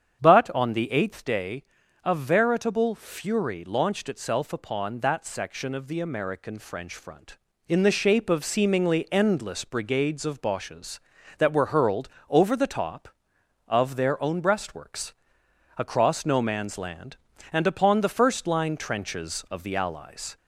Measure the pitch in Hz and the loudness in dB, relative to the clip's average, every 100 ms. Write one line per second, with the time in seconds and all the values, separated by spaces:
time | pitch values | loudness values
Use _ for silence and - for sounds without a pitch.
0 | _ _ 156 196 233 131 120 113 117 131 | _ _ 10 10 6 0 0 0 0 0
1 | 110 - - 107 92 127 _ _ _ _ | 0 -4 -2 -2 -2 -10 _ _ _ _
2 | 185 170 131 185 233 233 233 208 226 202 | -4 -4 2 2 4 0 -2 0 -2 -2
3 | - - 190 226 147 90 85 113 175 - | -12 -10 -4 -2 -2 -6 -4 0 0 -2
4 | - 127 - 120 151 - - 107 101 120 | -8 -10 -2 -2 -2 -10 -6 -4 -4 -2
5 | 135 160 - - 95 - 131 135 135 165 | -2 -2 -6 -10 -10 -8 -8 -8 -8 -8
6 | 170 117 95 95 - 107 - 90 87 - | -6 -6 -6 -8 -10 -12 -10 -12 -10 -14
7 | - 76 - - _ _ - 175 196 190 | -16 -18 -20 -20 _ _ -2 2 4 4
8 | 202 220 220 165 - - 202 190 180 165 | 2 2 2 -2 -2 0 2 2 2 0
9 | - 185 214 165 107 90 - 123 107 131 | 0 2 2 2 -2 -10 -6 -6 -2 -2
10 | 143 147 151 139 110 95 - 80 - - | -2 -2 -8 -4 -4 -4 -6 -14 -16 -16
11 | _ _ - - 151 151 123 151 117 101 | _ _ -20 0 2 2 2 2 2 0
12 | 139 - _ 147 196 247 269 - 82 110 | -6 -20 _ 4 4 2 0 -2 -4 -6
13 | - _ _ _ _ _ _ 113 127 131 | -20 _ _ _ _ _ _ 2 2 0
14 | 131 147 139 175 170 208 - - - - | 0 0 -2 0 0 0 -4 -16 -14 -12
15 | - _ _ _ _ _ _ - 120 127 | -12 _ _ _ _ _ _ -8 -4 4
16 | 120 160 156 135 113 107 104 101 90 82 | 4 2 0 2 2 -2 -6 -8 -8 -10
17 | 127 - _ _ - 160 170 - 196 208 | -16 -18 _ _ -4 0 0 2 2 4
18 | 196 - 254 - 175 165 160 156 - 110 | 0 2 2 2 -2 0 -2 -4 -4 -6
19 | 98 90 80 - - 92 95 95 90 76 | -4 -8 -8 -10 -10 -10 -4 -2 -2 -6
20 | 78 - - - | -16 -14 -14 -14